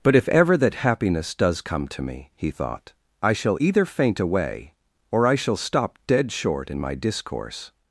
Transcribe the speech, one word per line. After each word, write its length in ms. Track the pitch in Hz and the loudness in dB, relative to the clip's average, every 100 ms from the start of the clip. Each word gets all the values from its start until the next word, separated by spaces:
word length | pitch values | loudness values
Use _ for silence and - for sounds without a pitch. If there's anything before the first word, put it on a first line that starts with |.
But 120 | 135 | 6
if 120 | 131 - | 4 6
ever 280 | 160 175 175 | 4 4 4
that 180 | 120 | 2
happiness 600 | - 131 113 101 82 80 | 2 0 0 0 0 -2
does 260 | - 90 82 | 0 0 0
come 260 | - 80 69 | -4 -6 -6
to 120 | - | -8
me," 300 | 67 64 67 | -8 -10 -16
he 140 | _ 78 | _ -6
thought," 460 | - 64 60 - _ _ _ | -4 -6 -6 -14 _ _ _
I 120 | 104 | -2
shall 240 | 110 113 90 | 0 0 2
either 260 | 165 202 | 2 2
faint 360 | 185 - 131 98 | 0 0 0 2
away, 540 | 87 92 73 52 - _ _ _ _ | 0 0 -2 -6 -14 _ _ _ _
or 160 | 113 120 | 0 2
I 80 | |
shall 220 | 139 - 101 | 2 0 -4
stop 420 | - 147 117 _ - | -2 -2 -2 _ 0
dead 240 | 131 135 | 0 0
short 400 | - 104 71 67 | -2 -2 -4 -6
in 100 | 71 | -6
my 160 | 69 | -6
discourse." 760 | 67 110 - - 60 55 - - _ _ | -4 -4 -4 -8 -10 -10 -14 -16 _ _